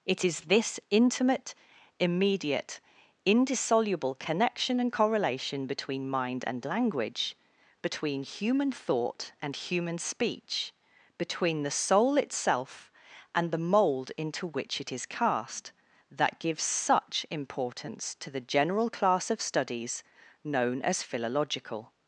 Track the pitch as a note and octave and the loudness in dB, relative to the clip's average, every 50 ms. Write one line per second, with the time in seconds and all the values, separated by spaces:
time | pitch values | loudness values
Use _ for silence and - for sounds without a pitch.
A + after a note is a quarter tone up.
0 | _ - F#3 - - F3+ D#3 - - D3+ F#3 A#3 A3 - - - _ _ G3+ G#3+ | _ -2 0 2 2 0 0 -2 2 4 4 4 4 2 -8 -10 _ _ 6 6
1 | A#3+ B3+ - - B3+ B3+ C4 B3+ _ - - _ - _ - - - _ _ _ | 6 6 4 4 2 2 2 2 _ -12 -18 _ -20 _ -20 -20 -20 _ _ _
2 | F3+ F3 F3 F3+ G3 G3+ G3 F3+ D#3 D3 C3+ - - - - - _ _ _ - | 0 2 2 2 2 2 2 0 0 -2 -2 -2 -4 -6 -16 -18 _ _ _ -20
3 | - _ _ _ _ F#3 G#3 A#3+ C4 C4 C4 - - - A#3 A3+ A3+ G#3+ F#3 D#3 | -20 _ _ _ _ 4 4 4 4 4 0 -2 2 4 4 4 4 2 0 0
4 | - C3 C3 _ - - D#3+ F3 A3+ - - - - - B3+ B3 B3 B3 - - | -2 -4 -4 _ -4 -2 2 2 2 0 0 -2 -2 0 0 0 0 0 2 2
5 | G#3+ G#3+ A3+ G#3+ F#3 C#3 A#2+ C3 - - C#3+ C#3 C3+ B2+ C#3 - - - C3+ C3+ | 2 2 4 2 2 0 -2 -2 -4 -6 -4 -4 -4 -4 -4 -6 -4 -6 -4 -4
6 | C3+ C3+ C3+ C3 B2+ B2 B2+ B2+ - - B2+ B2 - C#3 F3 A3+ B3+ A3+ E3 C3+ | -2 -2 -2 -2 0 -2 -4 -4 -4 -4 -4 -4 -4 -4 -2 0 0 0 0 0
7 | A2 G#2+ B2+ - - - - _ _ _ _ _ _ _ _ _ - E3+ - - | -2 -2 -4 -6 -6 -6 -8 _ _ _ _ _ _ _ _ _ -6 -6 -4 -2
8 | - D3+ C#3 C3+ C#3 - - - G3+ A3+ C4 C#4 C#4+ C#4 B3 - - - D3 A#2+ | -4 -2 -2 -4 -6 -8 -8 -4 -2 0 2 2 0 0 -2 -4 0 0 2 2
9 | A#2+ - - - - - - _ - D3 C#3 - - - F3+ F3 F3 E3+ E3+ E3+ | 2 -2 -4 -8 -14 -16 -12 _ -8 -6 -6 -8 -6 -2 -2 -2 -2 -2 -4 -6
10 | - - - _ A#3+ G#3+ A#3 - _ - - - - - _ _ _ _ _ _ | -6 -8 -4 _ -2 -2 -2 -6 _ -8 -6 -6 -6 -8 _ _ _ _ _ _
11 | - _ _ - E3+ - - - F#3 E3+ D#3+ D3+ C#3+ C#3+ - - - - F#3+ G3+ | -20 _ _ -6 -6 -6 -2 0 0 0 0 0 -2 -2 -2 -2 2 4 4 4
12 | A#3 C4 C#4+ D4 - - - - - G3 D3 B2 C3 - - - - - _ - | 6 4 2 2 0 0 -6 -2 0 2 2 2 0 -6 -12 -20 -20 -20 _ -20
13 | - - - - - _ - F3 E3+ E3+ E3 D#3+ E3 E3+ F#3+ G#3+ G#3 D#3+ C3+ C3 | -20 -20 -20 -20 -20 _ 0 0 0 2 0 -2 2 4 4 6 6 4 2 0
14 | C3 - - - D#3 D#3 D3+ - - E3+ D3 C#3 - - - - - - C3 B2 | -4 -6 -6 -6 -6 -6 -4 -6 -8 -4 -4 -4 -4 -4 -6 -8 -6 -6 -6 -8
15 | - _ - - A#3+ G#3+ D#3 A2 A2+ - - - _ - _ _ _ _ _ _ | -8 _ -2 0 2 2 2 0 -2 -6 -12 -12 _ -14 _ _ _ _ _ _
16 | _ _ C#3+ C3+ D3+ - - _ - E3 D#3 - - - - - - - C4 - | _ _ 0 2 2 2 2 _ -4 -4 -2 -2 -4 -4 -4 -4 2 2 2 2
17 | - _ - - - _ F3+ D3+ C#3 - - C#3+ B2+ B2 - - - D3 - - | 2 _ -6 -6 -4 _ -6 -6 -6 -6 -4 -4 -4 -4 -6 -10 -10 -10 -10 -8
18 | - - - _ - D#3+ C3 C3+ B2 - - C#3+ C#3+ E3 F#3+ G#3+ A#3 A3+ - - | -10 -10 -10 _ -14 -8 -8 -8 -6 2 2 4 4 4 2 0 -2 -2 -2 2
19 | G#3 F#3 F3+ F#3 - - A3+ - - - - D#3+ C3 - B2 A#2+ A#2 B2 - - | 2 4 4 2 2 -2 -4 -2 -4 0 0 0 0 0 -4 -6 -4 -6 -8 -10
20 | - _ _ - - - - _ _ D3+ C#3+ C3 B2 B2 B2 C3+ - - F#3+ - | -12 _ _ -20 -20 -20 -20 _ _ -2 0 2 2 2 0 0 0 0 0 -2
21 | - - - A#2+ A#2 A2+ B2 D3 D3+ C#3+ - - _ - A#2+ G#2+ A#2 - _ _ | -4 -6 -4 -4 -2 0 0 0 0 0 -4 -8 _ -8 -10 -8 -10 -14 _ _
22 | _ | _